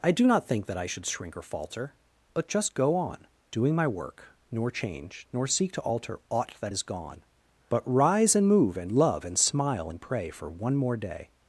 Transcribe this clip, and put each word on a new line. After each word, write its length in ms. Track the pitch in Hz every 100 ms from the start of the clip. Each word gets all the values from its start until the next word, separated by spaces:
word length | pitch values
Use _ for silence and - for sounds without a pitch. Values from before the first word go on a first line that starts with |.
I 80 | 170
do 140 | 175
not 220 | 247 220 -
think 180 | 113
that 120 | 101 90
I 100 | 90
should 180 | -
shrink 320 | - - 87 87
or 60 |
falter, 500 | - 80 78 110 139 _ _ _ _
But 140 | - -
just 260 | 208 208
go 220 | - 135
on, 320 | 175 151 - - _ _
Doing 240 | 110 131
my 120 | 160 156
work, 480 | 92 67 - - _ _
nor 200 | 113 117
change, 560 | - 107 73 - - -
nor 140 | 123
seek 280 | 131 - 190
to 80 | -
alter 380 | 135 120 - - _
Aught 260 | 117 - -
that 140 | 104
is 120 | 98
gone; 420 | - 92 78 71 _ _ _ _ _
But 140 | 117 -
rise 500 | 127 147 202 220 208
and 120 | 202
move 300 | 208 113 90
and 140 | 87
love 320 | 117 151 80
and 140 | 87 87
smile 520 | - 143 143 110 80
and 140 | 85
pray 300 | - 123 82
For 180 | - 78
one 260 | 82 113
more 220 | 139 127 120
day. 320 | 101 78 80 _